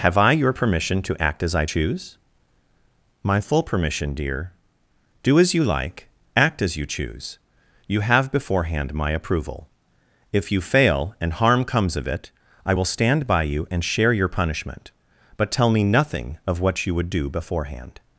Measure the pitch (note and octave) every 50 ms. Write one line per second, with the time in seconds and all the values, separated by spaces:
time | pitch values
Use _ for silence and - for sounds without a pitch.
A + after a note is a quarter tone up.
0 | - F2+ F2 G2+ G#2 A#2 D3 D#3+ C#3 C3 C3 - B2+ A2+ F2+ D#2+ - - F#2+ F#2+
1 | F#2 - F#2 - E2 D2+ D2 _ F2+ E2 F2 D#2+ D2+ - - E2+ D#2 F2+ C#3+ F#3
2 | - - - _ _ _ _ _ _ _ _ _ _ _ _ _ _ _ _ _
3 | _ _ _ _ - G2+ G2 G2+ G#2 - C#3+ D#3+ D#3+ - - F#2+ E2+ D2+ - -
4 | D2+ C#2+ C#2 C#2+ D2 C#2 C2+ C2+ E2 F2+ _ _ _ _ _ _ _ _ _ _
5 | _ _ _ _ - B2 C#3 E3 F#3 F3+ - E3 D#3 G#2+ D#2 C2 C2 D#2+ - -
6 | - _ _ _ _ _ _ A#2 C#3 D#3+ D#3 - G#2 F2 - D2 D2 - - -
7 | D2 A#1 G#1+ B1+ - - - _ _ _ _ _ _ _ _ _ _ - G2 G#2
8 | G2+ A#2 A#2+ C3 C3+ C3+ - C#3+ - - F#2+ F#2 E2+ D#2+ D#2+ D2 C#2+ C2 D2 D2+
9 | D2+ D2 D#2 D#2 - - F#2+ D#2+ C#2+ - - - - _ _ _ _ _ _ _
10 | _ _ _ _ _ _ - G2+ F#2 - G3+ F#2+ - - - C3+ C3+ G#2 D2 C#2
11 | D2 G2 - _ - E2+ D#2+ - A2+ A#2 B2 B2+ B2+ - - A#2+ G2 F2 D2+ D2+
12 | C#2 C#2+ C#2 - - - _ _ _ _ _ _ _ F#2+ F#2+ F2+ F#2 - - -
13 | A#2 A#2 C#3 D#3 C#3 A#2+ G2 E2 D#2 D2 C#2+ D2+ - - F#2 F2 - - - -
14 | G#2+ A#2 A#2+ G2+ F#2+ F2 - - F2+ D#2+ D2 - - - - - _ - _ _
15 | _ _ _ _ _ _ - - G#2+ - - - A#2+ A#2 A2 A2 G2+ G2+ G2+ C3
16 | D3+ D3 - C#2 A#1 B1+ D#2 - _ - F2 F2 F2+ F#2+ F2+ - - F#2+ E2+ E2+
17 | F2 F2 F#2 E2+ C#2+ C#2 C#2 E2+ E2 - F2+ E2 D2 C#2+ C#2 B1 A#1+ B1+ - -
18 | _ _ _